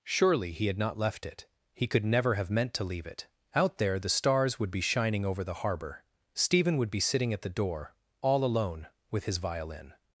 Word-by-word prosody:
Surely 165 - +3
he 85 +6 -3
had 100 -1 -1
not 110 0 -1
left 110 -1 -2
it - - -12 0.3
he 125 - -2
could 115 -1 +2
never 125 +2 +3
have 100 -1 -4
meant 115 +2 0
to - - 0
leave 90 -3 -7
it. - - -11 0.3
Out 185 +4 +2
there 95 -3 +1
the 100 +1 -6
stars 135 +5 +3
would 110 -4 -2
be 95 +1 -4
shining 110 0 +1
over 95 0 -2
the 90 -2 -8
harbour. - - -4 0.3
Stephen 175 -3 +4
would 120 -5 0
be 105 - -2
sitting 125 +3 +2
at 100 - -6
the 100 - -6
door, 90 -6 -4 0.3
all 135 0 +3
alone, 110 -11 -1 0.2
with 105 -2 -3
his 100 -4 0
violin. 80 -4 -7
105 Hz, 210 wpm, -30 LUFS, 95-125 Hz, 0.3 s, Stephen